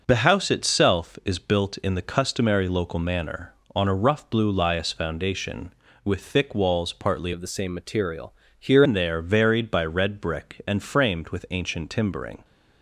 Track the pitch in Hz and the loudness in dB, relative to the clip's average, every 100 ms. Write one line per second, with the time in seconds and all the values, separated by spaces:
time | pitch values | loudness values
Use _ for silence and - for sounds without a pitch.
0 | - 117 139 196 - 117 - - 143 90 | 2 4 6 4 2 -2 0 4 4 4
1 | - - - 87 - 104 98 - 95 92 | -2 -8 -4 -4 0 0 0 -4 -4 -4
2 | - - 135 - 113 101 92 90 87 87 | -2 -2 -2 0 2 2 2 0 -2 -4
3 | 85 90 78 - 87 _ _ 101 98 95 | -2 -2 -4 -10 -14 _ _ -2 0 2
4 | 120 147 _ 113 107 95 85 85 80 - | 0 0 _ 0 2 2 0 0 -4 -6
5 | 80 82 95 92 - - 90 _ _ _ | -6 -2 -4 -4 -8 -10 -12 _ _ _
6 | 101 95 - 139 139 107 92 87 85 - | -4 -4 0 0 0 0 2 2 -2 -4
7 | 101 90 87 87 90 - 92 90 - 113 | -2 -2 -4 -6 -8 -6 -6 -6 -4 -4
8 | 90 78 62 _ _ _ - 135 143 98 | -2 -6 -14 _ _ _ 4 6 6 4
9 | 85 82 82 107 110 113 110 90 82 85 | 0 -2 2 4 4 2 0 -2 0 0
10 | 98 101 87 73 - - - 101 - 143 | -2 -2 -4 -4 -8 -14 -4 -4 0 0
11 | 123 85 80 90 - 90 85 87 78 - | 0 -2 -6 -10 -6 -6 -4 -6 -6 -2
12 | 104 73 60 52 _ _ _ _ | -2 -2 -10 -14 _ _ _ _